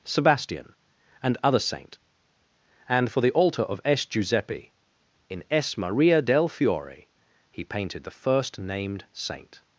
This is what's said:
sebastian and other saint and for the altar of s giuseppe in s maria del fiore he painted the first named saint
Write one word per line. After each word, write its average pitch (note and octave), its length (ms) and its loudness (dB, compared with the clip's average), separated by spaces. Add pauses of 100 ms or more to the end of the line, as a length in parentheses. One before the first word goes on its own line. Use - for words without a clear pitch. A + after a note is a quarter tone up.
sebastian C#3 680 0 (480)
and B2 220 0
other C3+ 160 4
saint - 380 -8 (880)
and B2 240 2
for - 80 2
the B2 120 4
altar D#3+ 320 2
of G2 200 -4
s C#3+ 220 2
giuseppe G2 680 -2 (560)
in F#2 220 -10
s D3+ 280 0
maria C#3+ 440 2
del C#3 260 2
fiore D2 580 -2 (460)
he - 120 -10
painted F#2 400 -8
the - 60 -12
first C3 480 -2
named G2 540 -6
saint - 480 -12 (180)